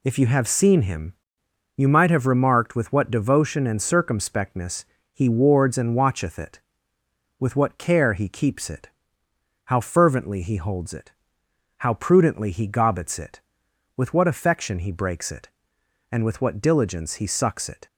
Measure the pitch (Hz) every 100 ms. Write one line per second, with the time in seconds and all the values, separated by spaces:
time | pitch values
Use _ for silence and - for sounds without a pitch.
0 | 139 139 120 135 117 - 196 185 92 80
1 | 82 - _ _ _ _ _ - 139 151
2 | 175 165 127 127 131 120 110 120 110 143
3 | - 120 104 143 151 156 127 107 - 175
4 | 165 110 - 113 98 92 90 - - _
5 | _ _ 131 113 139 143 135 123 117 117
6 | 135 - 87 - 80 - _ _ _ _
7 | _ _ _ _ 131 135 143 - - 175
8 | 131 95 101 - 143 - - 76 - _
9 | _ _ _ _ _ _ - 127 - 170
10 | 170 131 85 98 87 104 90 92 82 78
11 | - _ _ _ _ _ _ _ 123 110
12 | - 185 160 - 107 87 104 120 113 90
13 | 82 - 76 - _ _ _ _ _ -
14 | 127 170 175 131 175 165 - 92 98 85
15 | 95 85 - 67 - _ _ _ _ _
16 | _ 117 113 - 127 101 156 160 104 87
17 | 80 - 101 - 117 - - - -